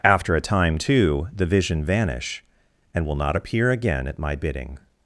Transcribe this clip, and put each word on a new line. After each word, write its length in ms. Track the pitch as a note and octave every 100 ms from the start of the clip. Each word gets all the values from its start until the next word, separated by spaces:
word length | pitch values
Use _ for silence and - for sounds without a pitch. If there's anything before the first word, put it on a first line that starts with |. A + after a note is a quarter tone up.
After 320 | G2 F#2+ -
a 60 | D#2+
time, 360 | - G2+ E2+ D#2+
too, 500 | - C3+ F2+ C#2+ D#2+
the 100 | G2
vision 400 | F2 G2 F2+ D#2+
vanish, 580 | D2+ G2+ G2+ A#1+ - - _ _ _ _ _
and 120 | F2
will 100 | D2+
not 200 | C#2+ D2
appear 360 | D#2+ - A2+ B2
again 360 | B2 A#2 C#2 C2
at 120 | -
my 160 | D2+
bidding. 440 | C#2+ D#2+ C#2 C2 C#2 _ _